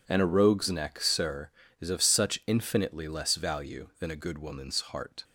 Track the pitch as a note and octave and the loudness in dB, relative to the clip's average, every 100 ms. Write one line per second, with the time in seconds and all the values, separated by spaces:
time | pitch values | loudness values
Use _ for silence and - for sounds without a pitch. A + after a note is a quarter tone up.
0 | - F#2 F#2 F#2 G#2 G2+ F#2+ E2+ D2+ - | 2 2 4 8 6 6 0 -4 -6 -4
1 | - - D#2+ C#2+ D2+ _ - _ E2+ F2+ | -2 0 -2 -4 -10 _ -20 _ -6 0
2 | - - G2+ - - A2+ - A2+ F#2 D2+ | 2 4 2 0 0 0 2 0 0 -4
3 | D#2 D#2 D2+ - E2+ D2 C#2+ C2 - _ | -6 -6 -2 -2 -2 -4 -6 -12 -14 _
4 | E2+ D#2 F2 D2+ D2+ C#2 C2+ - - C#2+ | -8 -4 -6 -6 -8 -10 -6 -6 -4 -8
5 | - - - | -8 -12 -18